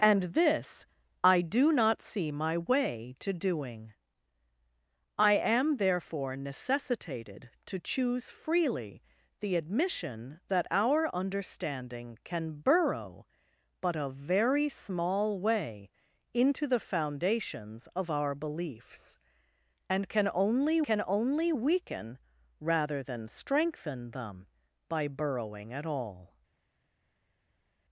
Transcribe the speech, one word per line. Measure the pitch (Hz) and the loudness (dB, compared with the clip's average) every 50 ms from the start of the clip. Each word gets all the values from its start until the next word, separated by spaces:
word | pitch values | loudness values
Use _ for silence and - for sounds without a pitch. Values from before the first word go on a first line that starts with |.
And | 214 214 208 196 180 175 180 | 6 6 6 4 2 2 2
this | 294 349 311 190 - - - - - - _ _ _ _ _ _ _ - | 4 4 4 2 2 -2 -8 -12 -12 -14 _ _ _ _ _ _ _ 4
I | 185 185 180 | 6 6 6
do | 175 160 185 233 277 320 | 2 2 2 4 4 4
not | 320 269 220 220 226 _ | 4 4 4 2 2 _
see | - - - 214 165 151 | -6 -8 -4 -2 -2 -2
my | 147 147 156 160 165 | -2 -2 -2 0 0
way | 170 165 170 247 285 269 180 123 110 113 127 127 _ | -2 0 2 0 2 2 -2 -4 -6 -8 -10 -12 _
to | - 196 | -6 -6
doing. | 190 165 196 190 175 156 139 123 117 110 110 110 - _ _ _ _ _ _ _ _ _ _ _ _ _ _ _ _ _ _ _ _ _ _ _ _ | -4 -2 0 0 0 0 -4 -6 -8 -10 -12 -16 -18 _ _ _ _ _ _ _ _ _ _ _ _ _ _ _ _ _ _ _ _ _ _ _ _
I | - 208 208 208 | 2 4 4 4
am | 185 - 196 226 247 277 311 294 | 4 4 2 2 2 2 2 2
therefore | 226 202 190 180 175 - - 170 147 135 131 131 | 2 2 2 2 2 -2 -4 -4 -4 -2 -4 -4
necessitated | 135 139 139 135 - - - 262 285 - - 247 - - - 139 117 113 107 98 - - 120 _ _ _ | -4 -6 -6 -8 -6 -2 -2 -2 -2 0 -2 -4 -4 -2 -6 -6 -6 -6 -10 -12 -12 -14 -16 _ _ _
to | - - | -8 -8
choose | 180 - - - - 254 247 247 254 247 - | -6 -4 -2 0 0 0 0 0 -2 -4 -6
freely | - - - 311 330 349 339 277 180 131 113 101 - - _ _ _ _ _ _ _ _ | -10 -10 -4 0 2 2 2 2 0 -2 -6 -8 -12 -16 _ _ _ _ _ _ _ _
the | - 202 185 | -2 0 0
admission | 170 151 156 190 240 349 370 - - - 143 113 110 117 131 147 - _ | 0 0 0 0 0 2 0 0 -4 -4 -6 -6 -8 -8 -10 -12 -14 _
that | _ 190 180 - - | _ 0 0 2 2
our | - 190 214 247 294 311 320 - - | 2 2 4 4 2 2 2 0 -2
understanding | 180 190 196 190 202 190 - - - 180 151 143 131 127 120 123 120 120 120 117 - _ | -2 -2 0 -2 -4 -4 -6 -8 -6 -4 -4 -4 -4 -6 -8 -8 -8 -8 -10 -14 -16 _
can | - 180 170 165 160 151 | -4 -2 -2 -2 -2 -6
burrow | 147 151 254 311 359 339 254 151 117 107 92 87 92 - _ _ _ _ _ _ _ _ _ _ _ | 0 4 4 4 6 4 2 0 -2 -4 -8 -12 -16 -20 _ _ _ _ _ _ _ _ _ _ _
but | - 180 160 | 0 0 0
a | 156 147 135 | 0 -2 -2
very | 131 135 139 151 180 196 220 247 277 294 294 294 | -4 -8 -2 2 2 4 4 4 2 2 2 0
small | - - - - 185 175 170 175 190 202 208 214 208 185 | -2 -6 -6 -4 -2 0 0 0 2 0 0 0 -2 0
way | 180 214 226 214 160 120 107 104 101 - _ _ _ _ _ _ _ _ - | 0 0 2 2 0 -4 -8 -10 -14 -18 _ _ _ _ _ _ _ _ 2
into | 240 247 277 277 - 302 | 4 4 4 4 2 2
the | 247 254 226 | 2 2 0
foundations | - - - 170 156 147 147 139 170 190 226 233 - - - 123 107 107 107 117 - - _ | 0 0 0 0 0 0 -2 0 0 0 0 0 -2 -4 -6 -8 -8 -10 -10 -10 -12 -6 _
of | 180 185 165 | -4 -2 0
our | 156 147 147 143 143 | 0 0 0 0 -2
beliefs, | 143 156 151 151 165 180 160 117 110 - - - - - - - _ _ _ _ _ _ _ _ _ _ _ _ _ _ _ | -2 -4 -4 -4 -4 -4 -4 -6 -10 -16 -18 -18 -16 -16 -16 -16 _ _ _ _ _ _ _ _ _ _ _ _ _ _ _
and | 190 196 196 | 0 0 0
can | - - 214 202 196 - | 2 2 2 2 4 4
only | 180 196 208 233 254 285 302 320 330 | 2 2 4 4 2 2 4 4 2
can | 302 226 220 208 - | 4 2 2 0 2
only | - 196 208 226 254 285 302 330 339 | 0 0 2 2 2 2 2 2 2
weaken | 320 233 220 285 349 359 _ - 139 95 101 113 123 - _ _ _ _ _ _ _ _ | 0 2 2 2 2 2 _ -4 -6 -6 -6 -8 -12 -14 _ _ _ _ _ _ _ _
rather | 151 160 165 160 151 135 147 139 | -2 0 2 2 0 0 -2 -4
than | 127 - 123 117 110 | -4 -4 -6 -6 -6
strengthen | 110 - - - - 277 294 330 339 302 - - 156 135 123 120 120 | -8 -8 -10 -4 0 0 2 2 0 -2 -4 -8 -6 -6 -6 -8 -8
them | 113 131 120 104 95 92 87 _ _ _ _ _ _ _ _ | -6 -6 -6 -6 -8 -12 -16 _ _ _ _ _ _ _ _
by | _ 165 156 147 | _ -2 -2 -2
burrowing | 143 135 135 151 147 135 123 113 107 104 104 104 113 123 | -2 -2 -2 -2 -2 0 -2 -2 -4 -6 -10 -10 -8 -8
at | 139 151 | -6 -4
all. | 165 151 135 120 107 92 90 92 - _ _ _ _ _ _ _ _ _ _ _ _ _ _ _ _ _ _ _ _ _ _ _ _ _ _ _ _ _ _ _ _ | -2 -2 -2 -4 -6 -8 -12 -18 -20 _ _ _ _ _ _ _ _ _ _ _ _ _ _ _ _ _ _ _ _ _ _ _ _ _ _ _ _ _ _ _ _